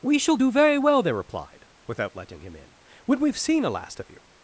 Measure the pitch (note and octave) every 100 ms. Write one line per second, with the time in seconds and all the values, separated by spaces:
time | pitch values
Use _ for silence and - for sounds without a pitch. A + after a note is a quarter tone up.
0 | B3 D4 - C#4+ C4 C4+ D4+ C#4+ C#4+ C#4+
1 | E3+ G#2+ - F2 C#2+ - - _ - A#2
2 | G2+ F#2+ F#2 E2+ F2+ D#2 C#2 _ _ -
3 | - C4 D4 - - D#4+ G3 F#2 E2+ -
4 | - F#2+ _ _